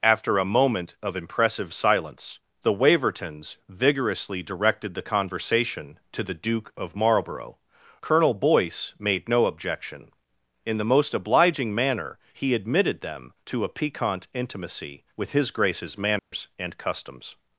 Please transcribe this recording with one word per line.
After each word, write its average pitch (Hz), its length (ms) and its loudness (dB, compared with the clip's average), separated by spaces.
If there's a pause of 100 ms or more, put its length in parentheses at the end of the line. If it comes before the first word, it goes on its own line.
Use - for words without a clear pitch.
After 110 360 4
a 92 60 2
moment 107 580 0
of 98 120 -6
impressive 92 600 -2
silence, 87 640 0 (240)
the 110 100 2
Wavertons 101 840 0 (120)
vigorously 104 720 -2
directed 95 540 0
the 92 80 -6
conversation 95 960 -2 (120)
to 117 120 -6
the 95 100 -6
Duke 110 420 -4
of 90 200 -8
Marlborough. 90 640 0 (440)
Colonel 156 320 4
Boyce 113 640 2
made 101 320 -2
no 120 160 4
objection. 80 640 -6 (580)
In 110 120 -2
the 107 80 -2
most 135 280 4
obliging 117 600 2
manner 110 420 -2 (160)
he 131 220 0
admitted 113 460 0
them 71 320 -12 (100)
to 113 220 -2
a - 20 -4
piquant 110 640 -4
intimacy 87 720 -8 (140)
with 104 140 -4
His 139 180 2
Grace's 90 480 0
manners 104 500 -2 (100)
and 90 200 -8
customs. - 580 -8 (220)